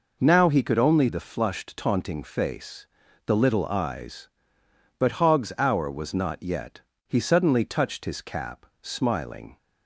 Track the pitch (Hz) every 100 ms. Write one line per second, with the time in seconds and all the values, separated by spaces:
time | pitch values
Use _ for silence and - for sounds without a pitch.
0 | _ _ 139 180 180 143 123 113 135 160
1 | 131 82 - - 107 - - - 120 98
2 | 92 78 - - 82 58 - - - _
3 | _ _ - 107 131 107 80 98 78 64
4 | 60 - - _ _ _ _ _ _ _
5 | 127 - 165 156 113 - 135 101 71 69
6 | 80 95 90 78 90 82 60 - _ _
7 | _ 123 - 175 175 123 107 - 135 -
8 | - 78 - 80 62 60 _ _ - -
9 | 123 98 62 55 57 - _ _